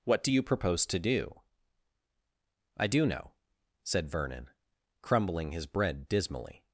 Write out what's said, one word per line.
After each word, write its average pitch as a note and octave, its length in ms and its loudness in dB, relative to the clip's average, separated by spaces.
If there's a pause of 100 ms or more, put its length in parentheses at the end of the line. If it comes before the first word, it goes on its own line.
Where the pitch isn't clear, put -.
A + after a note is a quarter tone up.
What A#2 200 2
do C3+ 80 2
you C3 120 4
propose F#2+ 440 0
to F#2 140 -2
do?" A2 420 -2 (1300)
"I G#2+ 120 0
do C#3+ 180 4
know," - 280 -4 (500)
said D#2+ 260 -2
Vernon, B1+ 400 -4 (520)
crumbling E2+ 500 0
his D#2+ 140 -6
bread D2+ 420 -2
dismally. - 640 -2